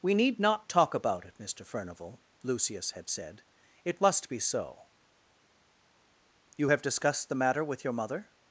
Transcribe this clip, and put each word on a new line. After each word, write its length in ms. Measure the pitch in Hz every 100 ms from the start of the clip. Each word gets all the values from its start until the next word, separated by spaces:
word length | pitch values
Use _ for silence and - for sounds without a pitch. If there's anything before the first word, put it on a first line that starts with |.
"We 140 | 180
need 240 | 202 254 247
not 300 | 208 214 -
talk 260 | 175 156
about 300 | 113 117 92
it, 100 | 92 -
Mister 260 | 101 -
Furnival," 600 | 98 120 90 85 85 127 _ _
Lucius 500 | 127 120 - 98 -
had 160 | 92 87
said. 360 | - 80 104 _ _ _ _
"It 160 | 175 175
must 280 | 196 185 -
be 100 | 120
so." 480 | - 120 73 - - _ _ _ _ _ _ _ _ _ _ _ _ _ _ _ _ -
"You 140 | 143
have 140 | 147
discussed 460 | 143 - 147 143 -
the 80 | 135
matter 280 | 131 131
with 200 | 156 131
your 100 | 135
mother?" 360 | 120 110 156 208 _ _